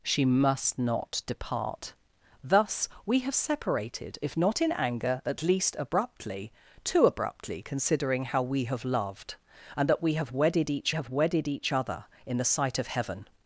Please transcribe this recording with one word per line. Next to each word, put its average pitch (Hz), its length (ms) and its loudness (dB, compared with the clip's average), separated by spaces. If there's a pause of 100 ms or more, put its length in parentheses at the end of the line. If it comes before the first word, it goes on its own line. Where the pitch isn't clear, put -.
She - 220 0
must 139 540 4
not 120 460 -2
depart - 680 -6 (500)
thus, 196 460 2 (160)
we 247 140 2
have 254 160 -4
separated, 123 880 -2
if 147 160 -4
not 196 240 2
in 330 100 2
anger 127 540 0
at - 160 -4
least 185 360 0
abruptly, 110 760 -4 (320)
too 311 220 6
abruptly, 104 560 -2
considering 135 640 0
how 131 180 0
we 131 240 0
have 120 200 -4
loved, 107 500 -4 (400)
and 143 140 2
that 156 120 2
we 160 120 2
have 147 180 -4
wedded 151 380 2
each 143 260 -2
have 156 180 -4
wedded 151 380 2
each 143 260 -4
other 123 320 -2 (220)
in 120 100 -2
the 123 80 0
sight 135 340 0
of 123 100 -4
Heaven! 104 380 -4 (180)